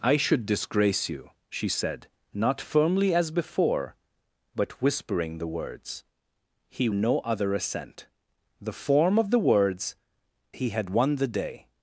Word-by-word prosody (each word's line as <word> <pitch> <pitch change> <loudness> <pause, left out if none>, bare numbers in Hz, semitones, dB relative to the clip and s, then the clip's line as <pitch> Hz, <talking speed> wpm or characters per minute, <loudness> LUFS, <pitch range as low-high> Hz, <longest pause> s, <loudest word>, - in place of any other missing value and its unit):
"I 135 +5 +5
should 120 -6 +2
disgrace 105 -1 +1
you," - - -8 0.2
she - - -4
said, - - -2 0.3
not 115 +6 0
firmly 180 +5 +3
as 170 -1 +2
before, 165 0 -1 0.6
but - - -3
whispering 90 - -1
the 85 - -5
words. 85 +1 -7 0.7
He 125 -2 -1
no 105 +4 +2
other 105 -4 -1
assent. 100 - -5 0.5
The - - -6
form 165 +9 +3
of 220 -3 +1
the 240 +2 +4
words 100 - +2 0.6
he 125 -3 -3
had 110 -4 -3
won 130 +9 +2
the 135 0 +1
day. 115 - -6
120 Hz, 140 wpm, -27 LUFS, 100-150 Hz, 0.7 s, I